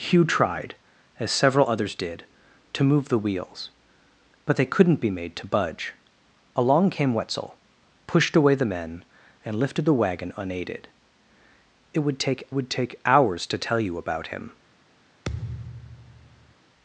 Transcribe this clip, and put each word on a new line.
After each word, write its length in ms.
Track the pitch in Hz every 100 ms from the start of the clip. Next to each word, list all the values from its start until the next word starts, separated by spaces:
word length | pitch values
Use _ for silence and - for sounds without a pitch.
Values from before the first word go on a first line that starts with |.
Hugh 240 | - 175
tried, 480 | 160 - 107 82 - - _ _ _ _
as 120 | 107
several 380 | - 139 135 127
others 240 | 107 101
did, 320 | - 87 82 - _ _ _ _
to 100 | -
move 260 | 139 147 135
the 120 | 117
wheels; 480 | 104 92 90 - - _ _ _ _ _ _ _
but 120 | - 147
they 80 |
couldn't 340 | 127 - 175 147
be 120 | 110
made 240 | 90 85
to 100 | -
budge. 480 | 101 107 87 - - - _ _ _ _ _
Along 340 | - 123 147 190
came 240 | - 139
Wetzel, 420 | 110 - - - - _ _ _ _ -
pushed 280 | 170 -
away 200 | 165 143
the 100 | 135
men, 400 | 117 90 82 87 - _ - _
and 140 | 113 107
lifted 260 | 139 -
the 140 | 156 135
wagon 340 | 98 90 87
unaided. 520 | - 95 92 85 - - _ _ _ _ _ _ _ _ _ _
It 60 | 160
would 180 | 147 131
take 320 | - 131 -
would 200 | 135 127
take 340 | - 123 - -
hours 400 | 135 120 87 -
to 100 | 104
tell 240 | - 117
you 160 | 104 85
about 300 | 85 80 87
him. 260 | - - - _ _ _ _ _ _ - - - - - - - - - - - _ _ _ _ _